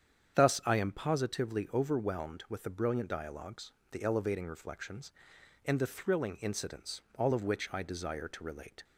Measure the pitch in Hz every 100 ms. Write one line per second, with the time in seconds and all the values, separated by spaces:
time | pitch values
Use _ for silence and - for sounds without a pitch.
0 | _ _ _ - 139 - - 110 98 -
1 | 147 156 127 - 120 110 101 120 139 139
2 | 104 92 78 78 - 110 107 95 117 123
3 | 95 87 76 73 80 120 - _ _ -
4 | 107 113 104 95 87 80 - 76 - 98
5 | - - - - - _ - 139 131 -
6 | - 180 113 87 104 101 - - - -
7 | _ - 127 127 98 104 - 92 90 87
8 | 85 78 80 - 80 71 71 - -